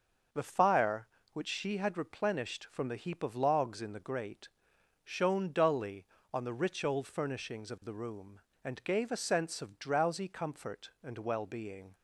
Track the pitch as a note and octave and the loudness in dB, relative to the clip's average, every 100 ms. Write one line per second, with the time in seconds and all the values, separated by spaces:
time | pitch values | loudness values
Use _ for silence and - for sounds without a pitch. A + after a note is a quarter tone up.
0 | _ _ _ D3 - - F#3+ F3 A2 A2 | _ _ _ -6 -2 6 8 8 6 2
1 | A2+ _ _ D3+ D#3 - G3 G#3 G3+ F3 | -8 _ _ -8 -6 -4 -4 -2 -2 -2
2 | C#3+ - G#3 F3+ A#2 - - - C3 A#2+ | -8 0 0 0 -4 -8 -10 -4 -4 -4
3 | F3 E3 C#3 A#2+ C#3 D#3 B2 G#2+ A2 G#2 | -6 -4 -4 2 4 4 2 -2 -8 -8
4 | F#2+ C3 G#2 - - _ _ _ _ _ | -6 -4 -4 -10 -20 _ _ _ _ _
5 | - - F3+ F#3+ F#3 D3 D#3+ C#3 G#2 G2 | -12 2 2 4 0 4 6 6 -2 -6
6 | - _ _ C3 B2 A#2 F3+ - D3+ C#3 | -16 _ _ -4 -2 -2 -2 0 0 0
7 | C3 - D3 B2+ - A2+ G#2+ A#2 A#2+ G#2 | -2 -4 -2 -4 -6 -8 -8 -10 -8 -6
8 | A#2 G2+ G2 G2+ _ _ C3 B2 - G3 | -6 -8 -14 -20 _ _ -8 -6 0 0
9 | A#3+ B3+ - F3 E3 - A#2+ - C3+ C#3+ | 0 -4 2 2 2 -6 -10 -10 0 4
10 | E3 E3 F#3+ - D#3+ D3 A#2+ G2+ - _ | 4 0 -6 -4 -6 -6 -8 -10 -12 _
11 | D3 A2 A2 A2+ G2+ A#2 G#2+ G2 F#2+ F#2+ | -10 -6 0 0 -2 -6 -8 -10 -14 -20